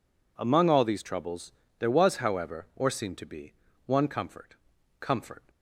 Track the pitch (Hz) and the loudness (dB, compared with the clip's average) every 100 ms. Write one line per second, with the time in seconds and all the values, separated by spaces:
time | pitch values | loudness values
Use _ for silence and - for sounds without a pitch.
0 | _ _ _ - 113 151 175 143 113 101 | _ _ _ -6 2 4 6 6 4 -2
1 | - 92 85 87 - _ _ _ 117 135 | -4 -8 -6 -10 -12 _ _ _ 2 4
2 | 190 - 120 92 82 82 - - 131 - | 4 2 -2 -2 -6 -10 -14 -2 -2 -2
3 | 101 82 - 80 73 _ _ _ - 135 | -8 -8 -12 -14 -16 _ _ _ 0 0
4 | 143 123 92 - - - _ _ _ _ | 2 -2 -8 -12 -20 -20 _ _ _ _
5 | - 120 - - _ _ | -2 -2 -2 -18 _ _